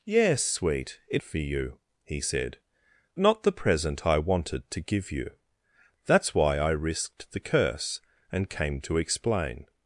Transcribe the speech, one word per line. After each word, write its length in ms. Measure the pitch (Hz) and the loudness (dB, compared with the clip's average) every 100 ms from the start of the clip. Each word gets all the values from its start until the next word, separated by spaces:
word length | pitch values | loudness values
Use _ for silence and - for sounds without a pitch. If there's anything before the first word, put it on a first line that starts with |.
"Yes, 380 | - 220 214 139 | 2 4 4 4
sweet, 560 | - - 87 69 65 - _ | 0 0 0 0 -4 -14 _
it 140 | - | -4
for 160 | - 82 | -2 -4
you," 420 | 71 69 65 - _ _ | -2 -2 -4 -10 _ _
he 160 | - 73 | -8 -6
said. 380 | - 65 64 - _ _ _ _ _ - | -4 -4 -4 -8 _ _ _ _ _ 2
"Not 260 | 196 220 | 2 4
the 80 | 202 | 0
present 540 | - - 80 78 71 82 | 0 0 2 0 -2 2
I 120 | 76 | 2
wanted 520 | 80 92 78 71 - | 2 0 0 -8 -8
to 80 | - | -10
give 320 | - 104 95 | -2 -4 -2
you. 200 | 69 60 _ _ _ _ _ _ _ - | -6 -6 _ _ _ _ _ _ _ 2
That's 280 | 180 - | 2 4
why 240 | 90 76 71 | 2 4 4
I 140 | 78 | 2
risked 600 | 78 78 82 - _ - | 0 -2 -4 -8 _ -12
the 80 | - | -10
'curse' 600 | - 156 80 62 - - _ _ _ | 0 2 2 -2 -8 -10 _ _ _
and 180 | 95 95 | -4 -4
came 300 | - 73 71 | -2 -2 -4
to 160 | - 80 | -2 -2
explain." 680 | 80 - 117 104 73 58 - _ | 0 -4 -2 -2 -2 -8 -16 _